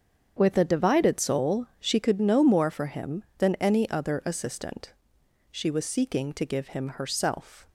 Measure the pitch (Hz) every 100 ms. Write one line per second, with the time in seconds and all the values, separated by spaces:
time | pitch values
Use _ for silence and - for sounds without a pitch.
0 | _ _ _ - 196 190 175 160 180 302
1 | 202 - - 139 135 214 247 _ - 220
2 | 226 196 208 240 302 180 156 - 143 -
3 | - 165 - _ 190 - 202 214 220 156
4 | 156 147 170 165 127 - - - - _
5 | _ _ _ _ _ - 165 151 - -
6 | 262 139 139 - 151 135 135 139 135 -
7 | 135 - 170 - - - -